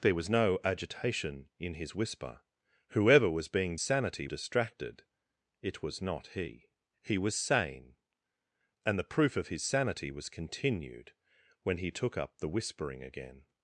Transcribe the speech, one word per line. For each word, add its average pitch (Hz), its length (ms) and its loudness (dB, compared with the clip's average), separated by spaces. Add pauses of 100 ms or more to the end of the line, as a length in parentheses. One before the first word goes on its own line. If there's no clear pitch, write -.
There 98 140 6
was 85 140 -2
no 107 340 4
agitation 85 840 -2 (100)
in 85 160 -4
his 78 200 -8
whisper. 65 460 -4 (480)
Whoever 117 400 8
was 80 180 -2
being 92 320 0
sanity 123 480 -2
distracted, 73 760 -4 (580)
it - 200 -6
was 78 200 -6
not 90 320 -4
he. 69 360 -8 (320)
He 101 160 0
was 101 180 2
sane. 67 600 -2 (880)
And 104 140 2
the 87 120 -4
proof 147 260 2
of 92 120 0
his 85 160 -6
sanity 117 460 0
was 71 200 -10
continued 80 840 -4 (500)
when 92 160 0
he 87 140 -2
took - 260 -2
up 71 200 -6
the 85 100 -4
whispering 76 560 -4
again. 65 420 -14 (180)